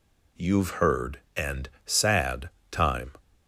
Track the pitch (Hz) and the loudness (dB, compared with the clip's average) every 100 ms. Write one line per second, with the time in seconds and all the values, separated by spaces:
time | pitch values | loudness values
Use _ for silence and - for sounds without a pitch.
0 | _ _ _ - 87 98 90 - 85 64 | _ _ _ -4 2 2 2 2 2 2
1 | 62 69 _ - 73 67 65 _ - - | -4 -10 _ -6 -6 -6 -8 _ -4 0
2 | 107 101 65 64 - _ _ - 78 64 | 2 2 0 -6 -10 _ _ 0 0 0
3 | 60 - _ _ | -8 -16 _ _